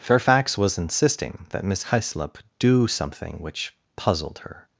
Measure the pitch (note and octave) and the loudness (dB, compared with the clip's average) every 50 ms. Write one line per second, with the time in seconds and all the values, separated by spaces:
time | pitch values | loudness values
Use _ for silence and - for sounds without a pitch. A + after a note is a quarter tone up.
0 | - - A#2+ B2+ - - B2+ C3+ C3 - - - G2+ G2 - - E2+ E2 - - | 4 4 2 4 6 6 4 4 4 0 0 0 0 0 0 -2 -4 -4 0 2
1 | D3+ C#3+ - - - - - - E2 - - - - G2 G2 - - - - A#2 | 2 2 2 0 -6 -8 -8 -14 -14 -8 -8 -4 -2 -2 -2 -2 -2 0 -2 0
2 | - - - E2 D2+ D2 _ - - _ _ _ - B2 B2+ B2+ A#2+ - - - | 0 -2 -6 -6 -6 -6 _ -16 -20 _ _ _ 4 4 6 6 4 2 0 -4
3 | D#2 D2 - - D#2+ D#2+ - D#2+ D#2 D#2 - - - - _ _ _ _ _ - | -4 -6 -6 -10 -12 -12 -10 -10 -12 -10 -10 -10 -12 -12 _ _ _ _ _ -2
4 | - - F#2 D#2 D#2 - - - - - - - - _ _ | 0 0 0 0 -2 -8 -12 -14 -16 -16 -18 -18 -20 _ _